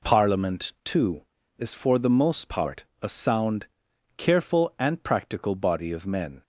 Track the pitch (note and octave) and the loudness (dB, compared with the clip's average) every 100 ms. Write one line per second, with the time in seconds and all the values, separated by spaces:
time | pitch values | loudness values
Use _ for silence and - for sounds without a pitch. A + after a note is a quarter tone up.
0 | - A2 G#2 F#2+ F#2+ F#2 - _ - E3+ | 4 4 4 2 -2 -4 -8 _ -4 0
1 | G#2+ D#2+ _ _ _ _ A#2 - C3+ B2+ | 0 -2 _ _ _ _ -8 -4 0 2
2 | B2 B2 D#3 D#3 - - D2+ C2+ _ _ | 4 4 2 0 -6 -4 -4 -6 _ _
3 | - - - A2+ A2 G#2+ - _ _ _ | -8 -2 0 0 0 -4 -8 _ _ _
4 | _ - - F3 - E3+ E3 - C3+ E3+ | _ -2 2 2 2 0 0 -2 -2 -2
5 | - G#2+ - G#2 G#2 F#2+ G2 E2 E2+ E2 | -2 -2 -2 -6 -4 -2 0 -2 -4 -6
6 | F#2 F#2+ D#2+ C2 | -4 -4 -4 -10